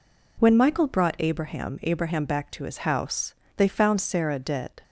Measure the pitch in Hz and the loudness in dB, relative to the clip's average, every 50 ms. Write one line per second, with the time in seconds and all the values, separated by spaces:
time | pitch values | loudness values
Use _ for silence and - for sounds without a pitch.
0 | _ _ _ _ _ _ _ - 226 226 226 226 254 294 294 - 320 269 - 196 | _ _ _ _ _ _ _ 4 6 6 8 8 6 4 4 2 0 2 2 0
1 | 180 170 - - 160 160 156 156 156 - - 139 - 82 139 - - 165 170 160 | 0 0 0 -2 -2 -2 -2 -4 -6 -8 -6 -6 -6 -6 -6 -6 -4 -4 -2 -2
2 | 170 156 165 156 147 135 147 147 147 _ - - 139 151 - - - 160 143 - | -2 -2 -2 -2 -2 -2 -2 -4 -4 _ -12 -10 -10 -10 -10 -6 -4 -2 -2 -2
3 | - - - - - - _ _ _ _ _ - 196 196 - - 214 208 208 196 | -2 -4 -6 -6 -6 -8 _ _ _ _ _ 0 0 0 4 2 2 2 2 0
4 | - - - 175 160 151 143 131 131 - 147 131 123 - _ - _ _ | -2 -2 -2 -2 0 0 -2 -4 -4 -4 -4 -4 -6 -8 _ -18 _ _